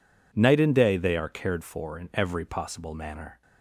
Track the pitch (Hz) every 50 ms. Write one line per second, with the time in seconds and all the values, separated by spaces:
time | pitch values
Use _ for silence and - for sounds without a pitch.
0 | _ _ _ _ _ _ _ 104 110 127 147 147 156 156 135 131 123 104 95 90
1 | 87 92 85 82 78 78 _ - - 98 90 82 - - - 85 80 78 78 85
2 | 90 87 - 107 101 87 90 85 80 _ - 90 82 - - - 85 82 78 80
3 | 78 78 76 78 80 78 - _ _ _ _ _